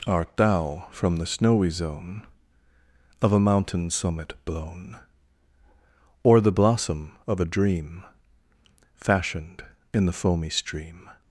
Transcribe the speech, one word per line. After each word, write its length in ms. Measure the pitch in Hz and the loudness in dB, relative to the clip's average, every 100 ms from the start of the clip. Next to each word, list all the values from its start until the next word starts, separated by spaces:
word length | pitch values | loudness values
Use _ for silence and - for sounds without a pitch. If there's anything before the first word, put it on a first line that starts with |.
| - | 0
Art 280 | 90 80 | -2 -2
thou 520 | - 110 92 78 80 - | 0 2 2 -2 -8 -14
from 280 | - 92 82 | -2 0 0
the 100 | 82 | -4
snowy 420 | - 113 113 92 | 0 2 4 2
zone 560 | 82 82 76 87 104 - _ _ _ _ _ _ _ _ _ | -2 -6 -8 -12 -14 -16 _ _ _ _ _ _ _ _ _
Of 100 | 107 | 2
a 80 | 101 | 4
mountain 520 | 101 101 95 90 85 | 4 4 2 -4 -4
summit 420 | - 90 80 80 - | -2 -2 -4 -10 -12
blown, 520 | - 82 80 87 90 - - _ _ _ _ _ _ _ _ _ _ _ | -8 -8 -8 -12 -16 -18 -20 _ _ _ _ _ _ _ _ _ _ _
Or 180 | 120 117 | 6 6
the 100 | 107 | 6
blossom 680 | 95 104 117 - 78 76 - - | 4 4 2 -4 -6 -8 -14 -6
of 120 | 95 | -2
a 60 | |
dream, 580 | 85 98 101 87 76 87 - _ _ _ _ _ _ _ _ | 0 2 2 0 -4 -14 -20 _ _ _ _ _ _ _ _
Fashioned 680 | _ - 98 - 87 80 - - _ _ | _ 0 0 0 -8 -12 -18 -20 _ _
in 140 | 113 92 | 0 0
the 40 | |
foamy 380 | - 98 85 80 | 0 0 0 -2
stream? 600 | - - 78 80 85 92 - _ | -6 -6 -12 -12 -18 -20 -20 _